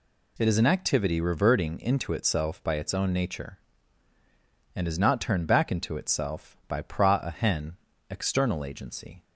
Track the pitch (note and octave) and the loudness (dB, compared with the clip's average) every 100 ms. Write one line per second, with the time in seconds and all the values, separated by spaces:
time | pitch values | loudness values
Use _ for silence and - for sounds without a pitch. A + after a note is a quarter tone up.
0 | _ _ _ - A2 G#2+ A#2+ F#3 - C3 | _ _ _ 0 2 4 4 2 2 2
1 | G2 E2 E2+ D#2+ G#2 A#2+ D#2+ E2 - C3+ | 2 2 0 4 4 4 2 -2 0 0
2 | - E2 - D#2+ D#2 - - D2+ D2+ F#2+ | 0 -4 -2 -2 -2 -4 -2 -2 -2 -2
3 | F#2+ F2+ F2+ - - F#2+ _ _ _ _ | 0 0 -2 -6 -12 -14 _ _ _ _
4 | _ _ _ _ _ _ _ - F2 D#2+ | _ _ _ _ _ _ _ -4 -4 2
5 | G#2+ B2 - F#2+ E2 B2+ - F2 - D#2 | 2 2 0 -2 2 2 2 -4 -4 -6
6 | - - D2 D#2 - _ _ D2+ - - | -4 -4 -4 -6 -12 _ _ -6 -6 2
7 | G2 G2 E2+ - A2 E2 D2+ F2 _ _ | 4 4 0 -2 0 0 -4 -12 _ _
8 | _ - - C3+ C3+ D#2+ C#2+ C2+ B1+ - | _ -8 -2 0 0 0 -4 -8 -12 -12
9 | - F#2 _ | -14 -18 _